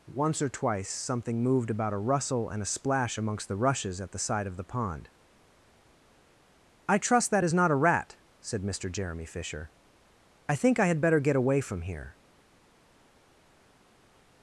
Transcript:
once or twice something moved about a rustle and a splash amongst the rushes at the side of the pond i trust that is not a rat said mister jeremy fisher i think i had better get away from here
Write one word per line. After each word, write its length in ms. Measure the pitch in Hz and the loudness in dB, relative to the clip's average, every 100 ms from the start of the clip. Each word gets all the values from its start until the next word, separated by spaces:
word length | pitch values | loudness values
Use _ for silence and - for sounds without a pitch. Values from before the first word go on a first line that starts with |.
| - | -10
once 340 | 113 151 156 | -2 -2 0
or 80 | 143 | -4
twice 400 | - 127 101 98 | -2 -2 -2 -4
something 540 | - - 123 120 117 | -8 -4 -4 -2 0
moved 260 | 123 131 117 | 2 2 0
about 240 | 110 110 | -2 -2
a 40 | 101 | -2
rustle 520 | 107 139 - 127 113 | 0 0 0 -2 -2
and 120 | 104 | -4
a 80 | 98 | -6
splash 460 | - 135 135 120 - | -4 -2 0 0 -2
amongst 300 | 107 107 - | -4 -4 -6
the 80 | |
rushes 460 | 98 131 131 101 90 | 0 0 0 -4 -6
at 100 | 92 | -8
the 80 | 92 | -6
side 280 | - 110 98 | -2 -2 -4
of 100 | 90 | -8
the 60 | |
pond 480 | 92 123 107 73 55 _ _ _ _ _ _ _ _ _ _ _ _ _ _ _ _ _ - | -8 -4 -4 -6 -12 _ _ _ _ _ _ _ _ _ _ _ _ _ _ _ _ _ 0
i 80 | 202 | 0
trust 320 | - 240 - | 4 2 4
that 160 | 208 | 2
is 100 | 170 | 4
not 200 | 175 175 | 4 4
a 60 | 139 | 6
rat 400 | 165 139 - - _ _ | 4 2 -2 -18 _ _
said 220 | - 107 | -6 -4
mister 260 | 101 92 95 | -4 -4 -6
jeremy 380 | 87 92 82 80 | -4 -6 -6 -8
fisher 460 | 87 80 78 78 _ _ _ _ _ _ _ - | -10 -8 -10 -12 _ _ _ _ _ _ _ -4
i 60 | |
think 240 | 143 254 240 | 2 4 4
i 80 | 185 | 4
had 140 | 165 | 4
better 180 | 165 160 | 4 4
get 160 | 139 | 4
away 260 | 135 123 139 | 4 4 2
from 220 | - 92 | 0 -6
here 340 | 87 80 65 - _ _ _ _ _ _ _ _ _ _ _ _ _ _ _ _ _ _ _ _ _ _ | -6 -8 -12 -18 _ _ _ _ _ _ _ _ _ _ _ _ _ _ _ _ _ _ _ _ _ _